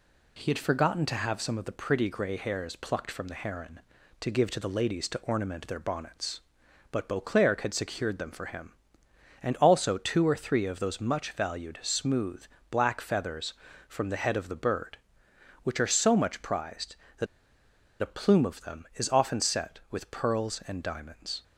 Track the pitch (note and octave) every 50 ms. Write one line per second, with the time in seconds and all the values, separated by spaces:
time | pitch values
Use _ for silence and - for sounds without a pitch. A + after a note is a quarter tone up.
0 | _ _ _ _ _ _ _ - - D3+ C#3+ - - - C#3 C3 D3+ E3+ G3 F3
1 | D#3 - B2 G#2+ G2+ A#2 A2 - - - A#2 G#2+ G2+ - - - - - C#3+ B2
2 | A#2 G2+ - - G#2 F#2+ G2 F#2 - A2+ G2+ F#2+ F2 E2+ - - - - A#2+ A2
3 | - - - - G2 F#2 E2+ - - A2 F#2 F2 D#2+ D#2+ D#2+ - _ _ _ _
4 | - _ - _ - B2 A2 B2+ A#2+ G2+ - G#2+ - G2 F#2+ G#2+ A#2 A2+ G2 F2
5 | - - - - - - A2+ G#2+ G#2 F#2+ F2 E2 - - F#2 E2 E2 - F2+ E2+
6 | D#2+ - - _ - - - - _ _ _ _ _ _ - - _ _ - A2
7 | - - G2+ F#2+ - - - G#3+ G3+ B2+ G#2 - - G#2+ - - A2 - - -
8 | B2 A2 G2 F2+ F2 D#2 D#2 - - - - F2 E2 D#2+ - _ _ _ _ _
9 | _ _ _ _ - - - - - B2+ B2+ - D3 E3 F#3 - - - F#2+ F#2+
10 | - - - E3+ E3 D#3 D3 D3 - - C#3+ A#2 G2 F#2+ F2+ - G2 F#2+ - -
11 | G#2+ A#2 C#3+ D3+ - - - - G#2 F2 F2 F2 E2+ E2 D#2+ - - - - -
12 | - C3+ C3+ B2+ G#2 F2+ F2+ - - - - _ _ _ - A#2 A#2+ A#2+ A#2 -
13 | - - A#2+ G#2 F2+ F2 D#2+ D#2+ - - - _ - - - - - _ - -
14 | G#2+ G2 G2 - - A#2 G#2+ G#2+ F2+ F2+ F#2 D#2+ - A#2+ G#2+ E2+ E2 - - -
15 | _ _ _ _ _ _ _ _ - - - - - C3 A#2+ - A#2+ - - -
16 | - A3 A#3 G#3 A#2+ F2+ - - - - G#2 E2+ D#2 D#2+ - - - - - _
17 | - - _ - - - _ _ _ _ _ _ _ _ _ _ _ _ _ _
18 | G#2 - - - - - G3+ F3+ B2+ F#2 - - - F2 D#2+ D#2+ D#2+ - - -
19 | A#2+ - C3 C3 C3 - C3+ A2 - - - G2+ D#2+ - - - - _ - F#2+
20 | - _ - - - A#2+ A2+ A2 A2 A2 - - - - G2 F2+ E2+ F#2 D#2+ D#2
21 | D2+ D#2 E2 - - - - - - _ _